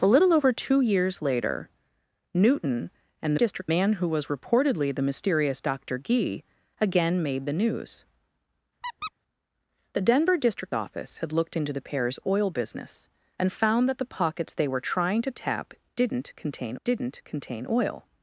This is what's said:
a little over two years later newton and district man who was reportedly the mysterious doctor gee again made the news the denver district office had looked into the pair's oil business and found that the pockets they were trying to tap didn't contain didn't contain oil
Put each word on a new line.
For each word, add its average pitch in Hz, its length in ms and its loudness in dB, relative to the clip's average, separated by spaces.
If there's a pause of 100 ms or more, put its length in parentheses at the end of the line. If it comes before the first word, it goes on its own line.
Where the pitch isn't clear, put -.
a 196 40 4
little 339 260 6
over 285 180 4
two 269 300 2
years 185 400 2
later 123 480 -2 (640)
newton 175 560 2 (320)
and 151 140 0
district 185 380 0
man 190 240 2
who 175 140 0
was 151 240 -2
reportedly 175 640 0
the 135 80 0
mysterious 143 580 0
doctor 135 380 -4
gee 147 440 -2 (380)
again 175 400 2
made 135 240 -2
the 143 80 -2
news 156 520 -2 (1900)
the 202 80 0
denver 302 360 4
district 247 380 -2
office - 460 -6
had 151 140 -6
looked 160 240 -2
into 147 160 -2
the 135 80 -4
pair's 127 460 -4
oil 196 240 0
business - 580 -8 (300)
and 185 140 0
found 226 360 2
that 262 100 -2
the - 140 -6
pockets 160 400 -2
they 151 140 0
were 131 140 0
trying 190 420 0
to 262 80 -2
tap - 440 -4 (200)
didn't 196 400 -2
contain 127 480 -6
didn't 214 400 -4
contain - 420 -8
oil 214 400 -2 (200)